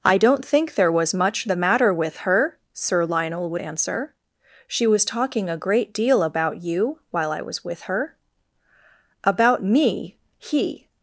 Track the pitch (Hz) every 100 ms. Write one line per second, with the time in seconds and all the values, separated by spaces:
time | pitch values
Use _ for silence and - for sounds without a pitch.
0 | - 190 220 277 - 294 320 - 175 165
1 | 165 185 185 - 220 180 180 202 202 170
2 | 160 - 196 190 311 _ _ - - 180
3 | 165 165 165 170 175 170 160 156 - -
4 | 302 _ _ _ _ _ _ - 233 208
5 | - 233 262 220 185 165 - 233 - -
6 | 233 247 160 160 160 170 175 170 233 311
7 | _ 170 156 156 - - 175 170 - 190
8 | 302 _ _ _ _ _ _ _ _ _
9 | _ _ 202 190 233 247 190 247 277 -
10 | 175 _ _ _ - 294 175 - _ _